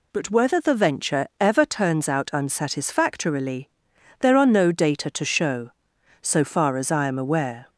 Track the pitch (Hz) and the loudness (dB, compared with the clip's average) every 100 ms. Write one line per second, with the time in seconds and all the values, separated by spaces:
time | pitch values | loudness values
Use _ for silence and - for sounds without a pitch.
0 | _ 202 - 226 254 349 302 240 185 135 | _ -10 -2 0 2 0 0 2 2 0
1 | - 143 - _ 202 220 302 - 185 156 | -2 -2 -4 _ 2 4 0 0 0 0
2 | 151 135 - 147 139 - 147 - - - | 0 -2 -2 -4 -4 -4 -4 -4 -4 -2
3 | 320 - 175 143 135 127 139 _ _ _ | -2 -2 -4 -4 -6 -8 -12 _ _ _
4 | _ _ 254 269 269 214 175 170 156 147 | _ _ 4 4 6 4 4 2 0 0
5 | 143 - 151 - 160 123 117 _ _ _ | -6 -6 -4 -2 -2 -4 -8 _ _ _
6 | _ _ - 165 139 180 147 131 131 156 | _ _ -2 0 0 2 0 0 -2 -2
7 | 139 131 131 160 135 117 135 | -2 -4 -2 -2 -2 -8 -18